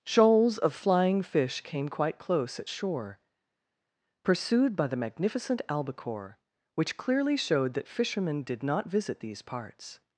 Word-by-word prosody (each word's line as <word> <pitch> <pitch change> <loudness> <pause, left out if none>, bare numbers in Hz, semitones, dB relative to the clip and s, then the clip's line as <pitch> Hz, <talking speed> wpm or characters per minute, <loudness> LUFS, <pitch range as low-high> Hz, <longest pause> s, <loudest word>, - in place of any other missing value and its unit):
Shoals 225 0 +7
of 160 -9 +2
flying 185 +2 +3
fish 150 -8 0
came 145 -3 -5
quite 150 +2 -2
close 135 -9 -2
at - - -9
shore, 125 - -5 1.1
pursued 235 +7 +3
by 155 -5 +1
the 130 -1 -4
magnificent 210 - -2
albacore; 120 -8 -6 0.4
which 160 -1 -1
clearly 280 +3 +1
showed 130 - +1
that 140 - -5
fishermen 195 -11 -1
did 125 -4 -7
not 145 +2 -1
visit 205 +1 -2
these 110 -2 -10
parts. 120 -6 -11
160 Hz, 140 wpm, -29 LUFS, 130-210 Hz, 1.1 s, Shoals